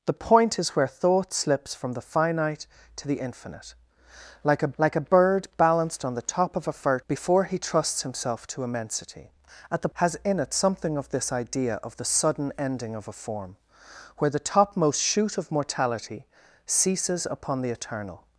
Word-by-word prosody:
The - - +2
point 230 -1 +5
is 180 -3 -1
where 140 -4 +4
thought 180 +9 +2
slips 140 -3 0
from 130 -1 -6
the 125 - -8
finite 155 -1 0 0.3
to 145 - -11
the 145 -1 -1
infinite, 125 - -11 0.7
like 145 +1 +3
a 145 -3 0
like 155 +1 +2
a 150 - -1
bird 185 +3 +5
balanced 165 -1 +3
on 125 -1 -3
the 120 - -7
top 180 +1 0
of 165 -3 -4
a 155 - -1
fir 140 -3 0
before 180 +6 +2
he 185 0 -4
trusts 160 -2 +1
himself 125 -4 -5
to 135 - -7
immensity. 115 - -6 0.4
"At - - -3
the" - - -1
has 175 -3 +1
in 200 -4 +1
it 135 -2 -2
something 185 -5 +1
of 140 - -6
this 130 -2 -2
idea 125 -1 -2
of 115 -2 -12
the 120 - -9
sudden 155 -3 +2
ending 130 -5 -5
of 110 0 -10
a - - -12
form, 105 -4 -10 0.6
where 150 - +2
the 150 - -1
topmost 200 -7 +3
shoot 210 -1 +2
of 185 -5 -5
mortality 130 -6 -2 0.4
ceases 180 -2 +2
upon 135 -3 -4
the 125 -1 -2
eternal. 105 -6 -9
150 Hz, 185 wpm, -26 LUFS, 125-175 Hz, 0.7 s, point